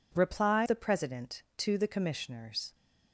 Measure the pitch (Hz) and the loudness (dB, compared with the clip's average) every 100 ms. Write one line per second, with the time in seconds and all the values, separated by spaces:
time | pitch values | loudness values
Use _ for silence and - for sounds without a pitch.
0 | _ 170 180 - 208 214 233 226 - 196 | _ 2 2 4 4 4 2 0 2 0
1 | 135 127 - - _ - - 202 208 202 | 0 -6 -10 -12 _ -4 0 0 0 0
2 | 175 135 - 120 113 104 - _ _ _ | -2 -2 -8 -10 -8 -8 -10 _ _ _
3 | _ | _